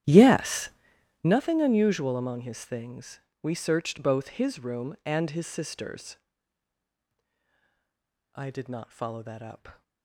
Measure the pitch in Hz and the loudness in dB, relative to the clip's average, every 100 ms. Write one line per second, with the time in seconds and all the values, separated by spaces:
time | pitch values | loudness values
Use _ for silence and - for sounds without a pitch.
0 | - 160 262 196 - - - _ _ _ | 10 10 10 8 0 -8 -10 _ _ _
1 | _ _ 160 233 311 320 294 214 214 185 | _ _ 2 2 2 0 2 4 2 0
2 | 135 123 123 120 120 113 - 120 120 123 | -2 -4 -6 -8 -10 -14 -10 -10 -10 -16
3 | - - _ _ 151 170 - 160 - - | -18 -20 _ _ -8 -6 -2 -2 -2 -4
4 | 143 135 - - 269 254 120 120 127 - | 0 0 -2 -4 -4 -4 -8 -8 -8 -10
5 | - 151 165 165 165 - 156 - - - | -6 -4 -4 -6 -8 -10 -10 -10 -12 -12
6 | - - _ _ _ _ _ _ _ _ | -16 -20 _ _ _ _ _ _ _ _
7 | _ _ _ _ _ _ _ _ _ _ | _ _ _ _ _ _ _ _ _ _
8 | _ _ _ - 139 135 120 123 113 - | _ _ _ -12 -10 -8 -8 -10 -12 -8
9 | 117 113 113 110 110 110 - - _ _ | -8 -8 -12 -14 -14 -16 -20 -20 _ _